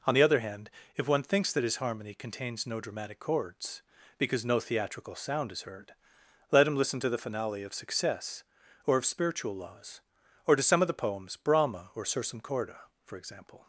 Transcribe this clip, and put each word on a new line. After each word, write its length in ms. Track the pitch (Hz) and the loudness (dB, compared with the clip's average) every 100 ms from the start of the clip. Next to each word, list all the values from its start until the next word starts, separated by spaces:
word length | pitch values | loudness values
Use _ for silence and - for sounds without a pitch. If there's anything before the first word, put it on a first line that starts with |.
| - | 4
On 80 | |
the 80 | 127 | 6
other 180 | 151 139 | 6 6
hand, 300 | 110 104 110 - - - | 0 -8 -14 -20 -12 -6
if 120 | 135 | 0
one 160 | 143 | 0
thinks 280 | 135 196 190 | 2 0 0
that 120 | 151 | 0
his 140 | 120 - | -2 -2
harmony 360 | 127 110 104 | -4 -4 -10
contains 520 | 101 120 - 127 113 123 | -12 -12 -8 -8 -6 -6
no 140 | 113 | -6
dramatic 400 | 104 107 104 104 | -6 -10 -10 -8
chords, 640 | - 156 90 - - - _ _ - _ | -2 -2 -2 -10 -12 -12 _ _ -20 _
because 280 | 139 127 120 | 0 0 2
no 140 | 120 | 0
theatrical 560 | - 113 101 - - 90 | 2 -2 -2 -8 -12 -10
sound 360 | - 147 120 | -4 -4 -4
is 120 | 92 | -8
heard, 280 | - 95 - - _ _ _ _ _ | -12 -14 -18 -20 _ _ _ _ _
let 160 | 139 147 | 6 8
him 80 | 139 | 4
listen 240 | 135 131 | 0 0
to 80 | 127 | -2
the 80 | 120 | -2
finale 460 | - 107 110 101 | -4 -4 -4 -4
of 100 | 101 | -8
"Success," 720 | - - - 170 101 - - _ _ _ _ - | -10 -6 -2 -2 -2 -8 -14 _ _ _ _ 2
or 100 | 131 | 2
of 100 | 123 | 2
"Spiritual 500 | - 170 - 117 95 | -2 -2 -2 -6 -6
Laws," 440 | 90 98 - - _ _ _ _ - | -12 -16 -18 -20 _ _ _ _ 4
or 80 | 139 | 6
to 80 | |
some 180 | - 175 | 6 6
of 60 | 175 | 4
the 60 | |
poems, 420 | - 113 98 95 - | 2 -4 -4 -10 -6
"Brahma" 540 | - 156 147 90 92 - | 4 4 4 0 -10 -8
or 100 | 101 | -4
"Sursum 360 | 139 113 117 | -4 -4 -10
Corda," 380 | - 131 92 - - _ | -4 -4 -4 -8 -20 _
for 140 | - 92 | -16 -14
example. 400 | - 98 95 101 | -14 -18 -20 -20